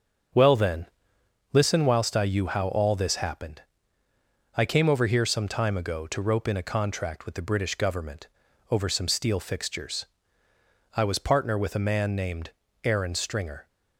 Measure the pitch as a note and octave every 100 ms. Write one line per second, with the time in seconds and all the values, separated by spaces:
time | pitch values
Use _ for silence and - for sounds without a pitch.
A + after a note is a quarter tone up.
0 | _ _ _ A#2+ C#3 B2+ G2+ E2 E2+ _
1 | _ _ _ _ _ C3+ D3 E3+ C#3+ A#2
2 | A2+ A2 G2+ G2 F#2 G#2 F#2+ - G#2 G2+
3 | F#2 - F2 D2 E2 D#2 _ _ _ _
4 | _ _ _ _ _ - A2+ D3+ D#3+ C3+
5 | A#2 A#2+ A#2 - G2+ - A2 F#2+ F2 D#2+
6 | D#2+ - G2 A2 A2+ G2 - A2 G2+ -
7 | E2+ D#2 - - F2+ G#2+ F#2 - G2+ F2+
8 | D#2 D2 - _ _ _ _ A2 F#2+ -
9 | F2+ - A#2 F#2+ - F#2 - - C#2+ -
10 | - _ _ _ _ _ _ _ _ -
11 | G#2 F#2+ - C#3+ A2+ G#2 G2+ G#2+ G2+ G#2
12 | G#2 G2 F#2 E2+ E2 _ _ _ A#2+ G#2+
13 | F2+ F2 - A2 E2 C#2+ - _ _